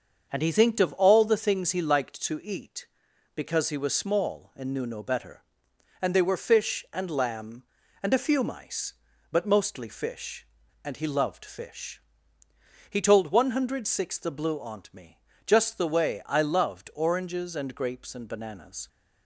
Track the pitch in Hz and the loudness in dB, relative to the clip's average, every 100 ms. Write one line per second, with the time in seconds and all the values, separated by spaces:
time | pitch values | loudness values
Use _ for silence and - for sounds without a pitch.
0 | _ _ _ 135 160 160 233 226 170 - | _ _ _ -2 0 4 4 4 0 6
1 | 190 220 214 214 - 190 180 180 160 143 | 8 8 6 2 2 0 -2 -2 2 2
2 | 131 - - 156 190 180 95 - - _ | 0 -8 -6 -6 -4 -8 -8 -16 -16 _
3 | _ _ _ - 147 165 151 147 135 - | _ _ _ -10 -2 0 0 -2 -2 -2
4 | 196 202 147 76 - - 131 135 123 110 | 0 0 0 -6 -16 -8 -4 -4 -4 -6
5 | 104 127 - - _ _ _ _ _ _ | -2 -4 -4 -20 _ _ _ _ _ _
6 | 185 185 180 185 - 226 - - - 170 | 0 2 2 0 4 4 4 -8 -8 -8
7 | 185 147 123 110 110 120 _ _ _ _ | -4 0 -2 -4 -12 -16 _ _ _ _
8 | 202 226 - 294 190 76 - - - _ | 0 0 2 0 0 -6 -10 -10 -10 _
9 | _ _ _ - 104 101 - - 113 - | _ _ _ -2 4 2 2 -8 -10 -6
10 | 135 80 - - _ _ _ _ 147 131 | -6 -6 -12 -12 _ _ _ _ -10 -4
11 | 156 139 120 - - - 87 - - - | -2 0 0 -4 -16 -12 -12 -12 -14 -16
12 | _ _ _ _ _ _ _ - - 202 | _ _ _ _ _ _ _ -20 -6 -2
13 | 202 202 156 196 262 233 247 269 214 - | 6 6 6 2 2 0 -2 -4 -4 -4
14 | 180 - 170 143 160 151 113 107 - 98 | -4 -4 -6 -4 -4 -4 -8 -12 -14 -20
15 | 85 _ _ _ - 220 214 - 165 160 | -20 _ _ _ 4 4 4 -2 0 2
16 | 151 101 - 143 151 180 135 92 - - | 2 -2 0 0 2 2 0 -4 -16 -2
17 | 160 180 185 180 175 165 135 120 127 123 | 0 0 -4 -6 -6 -6 -6 -4 -4 -4
18 | - 123 113 113 110 101 87 - - _ | -12 -12 -10 -8 -8 -12 -14 -14 -14 _
19 | _ _ | _ _